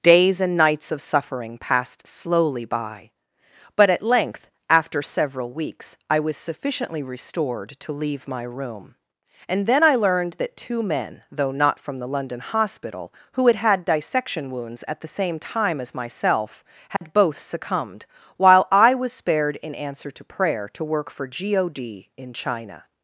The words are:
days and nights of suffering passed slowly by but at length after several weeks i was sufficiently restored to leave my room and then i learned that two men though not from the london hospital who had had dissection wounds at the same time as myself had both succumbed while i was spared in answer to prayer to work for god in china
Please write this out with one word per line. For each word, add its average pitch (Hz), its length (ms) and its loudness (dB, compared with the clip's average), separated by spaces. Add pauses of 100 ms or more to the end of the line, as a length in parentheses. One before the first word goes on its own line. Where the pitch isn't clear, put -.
days 180 380 8
and 180 160 0
nights 156 340 2
of 147 80 -2
suffering 123 600 -2
passed - 480 -2
slowly 160 580 0
by 110 460 -6 (640)
but 202 160 8
at 175 100 2
length 208 480 -2 (180)
after 156 360 2
several 135 500 -2
weeks 143 460 -6 (120)
i 156 100 4
was 151 180 -2
sufficiently 165 640 -4
restored 127 760 -4
to - 120 -8
leave 147 340 -4
my 127 180 -6
room 120 520 -10 (500)
and 196 200 -2
then 262 180 4
i 302 120 6
learned 180 420 2
that - 180 -4
two 233 260 -4
men 135 480 -4
though 139 220 -2
not 143 260 2
from 135 200 -8
the 123 100 -6
london 135 320 -4
hospital 120 720 -4 (220)
who 254 140 4
had 226 80 6
had 202 280 2
dissection 156 680 -2
wounds 120 380 -6
at - 140 -6
the 151 120 -8
same 180 240 -2
time 175 440 -2
as 120 120 -6
myself 120 720 -2 (280)
had 160 200 -4
both 180 260 4
succumbed 127 680 -6 (320)
while 185 340 8
i 220 220 8
was 247 180 -2
spared 151 460 0
in 160 180 -10
answer 143 360 -8
to - 120 -20
prayer 117 460 -2
to - 140 -8
work 151 260 -4
for 135 180 -8
god 139 880 -4
in 127 160 -12
china 117 540 -8 (180)